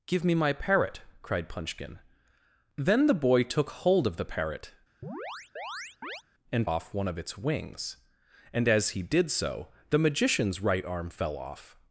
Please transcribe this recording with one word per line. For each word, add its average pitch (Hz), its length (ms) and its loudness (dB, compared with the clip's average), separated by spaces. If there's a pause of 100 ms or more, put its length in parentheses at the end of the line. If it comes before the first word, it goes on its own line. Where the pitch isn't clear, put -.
"Give 180 180 0
me 175 100 4
my 156 200 4
parrot!" 165 480 2 (200)
cried 87 280 -4
Punchkin. - 500 -8 (760)
Then 202 300 4
the 208 180 4
boy 127 200 6
took 143 260 0
hold 180 380 2
of 85 100 -2
the 90 80 -4
parrot, 78 460 -6 (1800)
and 117 180 0
off 82 300 -4
one 101 140 -2
of 85 100 -4
its - 200 -10
wings; 101 600 -6 (560)
and 120 140 2
as 110 220 4
he 95 120 -4
did 156 280 2
so - 380 -4 (220)
the 151 80 4
Magician's 143 640 2
right 95 240 2
arm 85 240 -4
fell 78 260 -4
off. 65 400 -12 (140)